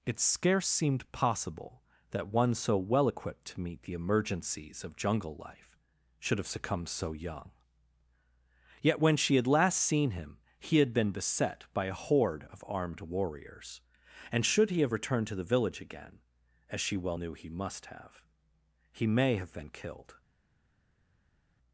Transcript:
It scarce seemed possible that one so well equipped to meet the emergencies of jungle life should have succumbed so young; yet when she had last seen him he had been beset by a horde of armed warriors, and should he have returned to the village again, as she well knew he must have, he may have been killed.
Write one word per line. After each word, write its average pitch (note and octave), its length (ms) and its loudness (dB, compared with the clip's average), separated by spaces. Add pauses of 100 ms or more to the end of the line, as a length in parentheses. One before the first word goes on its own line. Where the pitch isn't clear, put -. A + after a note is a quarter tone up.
It A#2 140 -4
scarce - 480 2
seemed C#3 440 0
possible - 720 -2 (280)
that G2 220 -4
one A#2 220 4
so A2 220 2
well A#2 300 4
equipped - 400 -4
to - 140 -10
meet E2+ 240 -6
the F2+ 100 -8
emergencies F2 880 -2
of D#2+ 120 -12
jungle G2 400 -2
life - 420 -18 (420)
should - 180 0
have F#2 100 -6
succumbed - 420 -4
so E2 220 -6
young; D#2 400 -10 (1300)
yet D3+ 200 4
when D#3 160 6
she - 180 4
had B2 100 6
last D#3 320 4
seen D3 340 2
him E2+ 280 -10 (180)
he - 200 2
had C3 160 4
been A2 180 4
beset - 600 -2
by F#2+ 120 0
a F#2+ 80 -4
horde F#2+ 520 2
of - 200 -18
armed F2+ 360 -4
warriors, E2 800 -6 (500)
and A#2+ 140 2
should G#3+ 240 4
he F3 100 0
have B2 140 4
returned A2+ 360 0
to G#2+ 80 -6
the F#2 80 -2
village G#2 380 2
again, D2+ 380 -16 (500)
as G2+ 100 -6
she - 160 -2
well F2 220 -2
knew E2+ 200 -4
he D#2+ 140 -14
must F2+ 380 -6
have, - 380 -20 (680)
he - 160 -2
may A#2+ 300 4
have F#2 180 -8
been D2 160 -10
killed. - 460 -14 (1600)